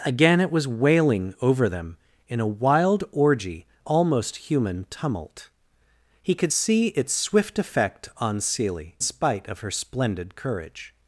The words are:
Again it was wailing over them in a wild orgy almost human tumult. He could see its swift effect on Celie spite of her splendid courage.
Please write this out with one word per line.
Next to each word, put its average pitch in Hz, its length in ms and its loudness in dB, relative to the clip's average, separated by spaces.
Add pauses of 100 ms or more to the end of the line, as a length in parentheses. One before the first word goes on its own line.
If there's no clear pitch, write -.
Again 160 360 4
it 185 100 0
was 156 160 0
wailing 123 720 2
over 127 280 2
them 85 280 -8 (300)
in 120 120 -4
a 110 80 0
wild 147 640 2
orgy 110 560 0 (180)
almost 156 500 0
human 98 540 -2
tumult. - 600 -8 (720)
He 180 140 0
could 170 180 0
see 220 360 2
its - 260 -2
swift - 440 0
effect - 600 -2
on 107 220 -2
Celie 87 600 -4
spite - 480 -2
of 101 120 -10
her 101 120 -8
splendid 101 640 -4
courage. - 580 -8 (140)